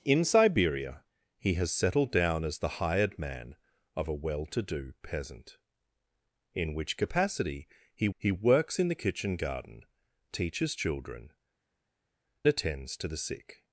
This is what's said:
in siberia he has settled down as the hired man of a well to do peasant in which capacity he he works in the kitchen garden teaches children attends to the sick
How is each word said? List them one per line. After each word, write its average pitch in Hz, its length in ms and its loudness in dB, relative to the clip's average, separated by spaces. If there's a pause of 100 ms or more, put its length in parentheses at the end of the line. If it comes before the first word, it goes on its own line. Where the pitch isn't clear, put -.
in 147 220 4
siberia 85 760 4 (340)
he 92 180 2
has 87 160 0
settled 127 400 2
down 82 320 2
as 78 160 -4
the - 200 -4
hired 95 400 0
man 65 360 -8 (400)
of 80 120 -2
a 78 60 -2
well 76 340 -4
to - 140 -2
do 69 320 -6 (100)
peasant - 540 -10 (960)
in 82 200 -2
which 78 240 -4
capacity 92 720 -2 (260)
he 107 220 0
he 101 160 0
works 120 480 4
in 175 80 2
the 170 80 -2
kitchen 98 400 -2
garden 65 460 -6 (500)
teaches 95 440 -2
children 65 540 -4 (1160)
attends 71 500 0
to - 100 -6
the 78 100 -4
sick - 560 -10